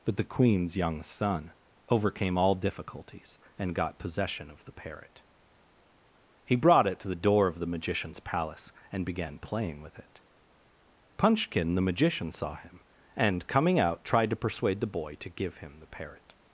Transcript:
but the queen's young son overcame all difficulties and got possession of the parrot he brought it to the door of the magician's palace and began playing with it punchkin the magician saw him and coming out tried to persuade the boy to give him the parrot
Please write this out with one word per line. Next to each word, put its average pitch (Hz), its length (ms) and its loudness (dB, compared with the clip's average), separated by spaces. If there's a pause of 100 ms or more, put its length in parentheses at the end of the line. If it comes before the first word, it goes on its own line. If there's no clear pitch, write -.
but 104 140 0
the 110 60 -2
queen's 95 520 4
young 82 280 0
son 87 500 -4 (360)
overcame 101 480 2
all 95 180 4
difficulties - 840 -8 (220)
and 90 160 -4
got 85 240 -2
possession 90 500 -6
of 73 140 -20
the - 80 -18
parrot - 520 -14 (1200)
he 127 100 4
brought 135 320 6
it 92 140 -4
to - 80 -8
the 92 80 -2
door 101 320 4
of 85 100 -2
the 85 80 -4
magician's 85 540 -6
palace 80 520 -6 (200)
and 95 120 -4
began 85 360 -6
playing 87 420 -6
with 73 160 -18
it - 220 -20 (1000)
punchkin 143 560 2
the 92 80 2
magician 90 480 0
saw 76 280 -8
him - 240 -20 (340)
and 95 320 0
coming 160 320 4
out 85 240 0
tried 113 260 2
to 117 60 0
persuade 104 460 -2
the 117 40 0
boy 78 300 -8
to - 140 -12
give 87 280 -6
him 76 220 -16
the 78 80 -20
parrot - 460 -16 (200)